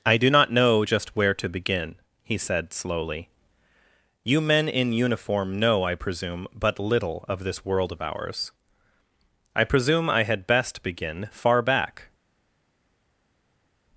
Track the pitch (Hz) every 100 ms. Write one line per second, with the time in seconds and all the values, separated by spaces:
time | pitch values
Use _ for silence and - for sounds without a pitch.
0 | - 113 127 147 - 120 123 110 107 107
1 | - 107 101 98 98 90 87 92 80 -
2 | _ _ - 107 - 90 82 - 90 85
3 | 80 78 85 _ _ _ _ _ _ _
4 | _ _ 110 151 156 151 151 127 123 113
5 | 123 110 - 101 95 98 117 104 90 87
6 | - 85 90 87 95 104 107 98 101 117
7 | 92 80 - 92 95 - 95 95 90 82
8 | 78 - - - - _ _ _ _ _
9 | _ _ _ _ _ - 113 139 123 165
10 | 165 113 107 107 92 123 123 - - 87
11 | 80 82 104 - 120 120 117 131 80 -
12 | - _ _ _ _ _ _ _ _ _
13 | _ _ _ _ _ _ _ _ _